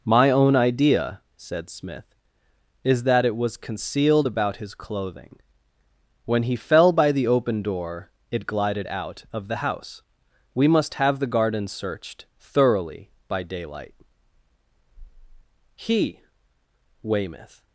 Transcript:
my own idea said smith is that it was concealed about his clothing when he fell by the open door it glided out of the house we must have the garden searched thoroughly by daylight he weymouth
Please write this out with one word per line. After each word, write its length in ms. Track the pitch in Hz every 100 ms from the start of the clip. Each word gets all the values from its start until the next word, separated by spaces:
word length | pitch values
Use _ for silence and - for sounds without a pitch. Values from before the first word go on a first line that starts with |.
my 260 | 110 117 135
own 240 | 131 139
idea 640 | 135 123 123 147 107 65 95 _
said 340 | _ - 87 82
smith 460 | - 92 71 - _ _ _ _ _ _ _
is 200 | 131 123
that 220 | 127 123
it 100 | 123
was 320 | 113 120 - -
concealed 600 | 107 - 143 147 151
about 320 | 143 110 104 -
his 160 | 101
clothing 680 | - - 104 95 87 - - _ _ _ _ _ _ _ _
when 180 | - 120
he 120 | 120
fell 380 | 123 - 156 180
by 180 | 165 147
the 160 | 139 120
open 360 | 123 120 110
door 480 | 101 92 85 85 - _ _
it 160 | 117 101
glided 400 | 107 101 101 98
out 380 | 95 82 - -
of 140 | 113 101
the 160 | 117
house 400 | 143 85 - - _ _ _ _ _
we 140 | 127 147
must 280 | 165 147 -
have 240 | 139 139
the 140 | 135
garden 340 | 120 110 107 101
searched 580 | - 95 80 - - - _
thoroughly 720 | _ 143 135 104 82 78 - _ _
by 140 | 95
daylight 500 | 85 90 80 73 - _ _ _ _ _ _ _ _ _ _ - - - - - _ _ _ _
he 440 | - 226 127 - _ _ _ _ _ _ _ _
weymouth 600 | 110 104 95 78 - - _